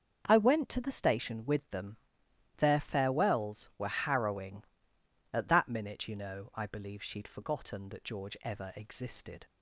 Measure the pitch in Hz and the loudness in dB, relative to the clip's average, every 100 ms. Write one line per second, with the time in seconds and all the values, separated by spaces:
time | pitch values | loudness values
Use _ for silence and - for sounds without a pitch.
0 | _ _ - 220 214 311 277 - 254 - | _ _ 6 8 8 4 2 -2 2 4
1 | 156 113 - 113 120 147 _ 95 101 104 | 4 2 -2 -6 0 0 _ -8 -6 -12
2 | _ _ _ _ _ - 147 147 - 147 | _ _ _ _ _ 0 4 4 2 0
3 | 131 135 202 131 104 104 - _ 101 - | 2 4 4 2 0 -6 -10 _ -4 -2
4 | 147 135 107 98 95 101 - _ _ _ | 0 2 2 -2 -6 -12 -18 _ _ _
5 | _ _ _ 117 - 170 - 117 101 104 | _ _ _ -4 4 4 4 -4 -4 -6
6 | - 101 98 98 107 - 107 107 101 101 | -6 -6 -6 -8 -8 -6 -6 -6 -8 -8
7 | - 104 - - 104 147 - 101 98 98 | -8 -8 -10 -10 -6 -6 -6 -8 -8 -10
8 | - 104 98 - 120 104 95 - 104 - | -8 -6 -8 -8 -6 -6 -8 -10 -8 -6
9 | 123 - - 85 - _ | -4 -4 -6 -14 -16 _